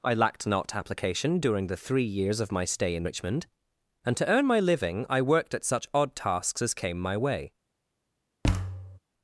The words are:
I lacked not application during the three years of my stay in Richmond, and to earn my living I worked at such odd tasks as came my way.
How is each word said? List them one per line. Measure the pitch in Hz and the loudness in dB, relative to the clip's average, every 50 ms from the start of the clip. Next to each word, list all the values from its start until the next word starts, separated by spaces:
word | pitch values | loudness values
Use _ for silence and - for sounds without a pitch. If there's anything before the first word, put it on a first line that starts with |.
| - | 0
I | 123 120 | 2 4
lacked | 110 113 110 - - - | 4 4 2 2 -2 0
not | 107 101 95 - - - | 2 2 2 0 -2 -6
application | 104 - - - - - 95 87 - - 147 175 185 | -6 -4 -4 -4 -2 -2 -2 -2 0 0 0 0 2
during | 147 127 107 98 95 | 2 2 2 2 0
the | 90 95 | -2 -4
three | - - - 131 135 123 | -6 -2 0 0 0 0
years | 107 98 98 95 98 107 110 | 0 0 0 2 2 2 0
of | 110 95 | 0 0
my | 107 90 90 | 0 0 0
stay | - - - 101 90 85 | -2 -2 0 0 0 0
in | 85 85 | 0 -2
Richmond, | 87 - - - 90 110 156 - _ _ _ _ _ _ _ _ _ _ _ _ | -4 -4 -4 -4 -2 -2 -4 -4 _ _ _ _ _ _ _ _ _ _ _ _
and | 240 - | -2 0
to | - 151 143 | 0 2 2
earn | 202 254 285 | 2 2 4
my | 262 240 220 | 4 2 2
living | 190 175 170 139 95 85 85 101 127 - | 4 2 2 2 0 -2 -2 -4 -2 0
I | 131 131 | 0 2
worked | 131 131 156 165 - - - | 4 4 2 2 2 -2 -6
at | - - | -4 -2
such | - 127 117 - - - | -2 -2 -2 -2 -2 0
odd | 143 143 135 _ | 0 0 0 _
tasks | - - 104 90 90 - - - - | -4 -2 0 0 0 -2 -4 -2 -2
as | 123 113 - | -2 -2 -2
came | - - 92 87 87 | -2 -4 -4 -2 -2
my | 90 92 98 | -2 -2 -2
way. | 104 123 143 123 80 71 - _ _ _ _ _ _ _ _ _ _ _ _ _ _ _ _ _ _ _ - - - - - - - - - - - _ _ _ _ | 0 0 0 -2 -4 -6 -10 _ _ _ _ _ _ _ _ _ _ _ _ _ _ _ _ _ _ _ 2 2 2 -2 -8 -10 -12 -12 -14 -18 -20 _ _ _ _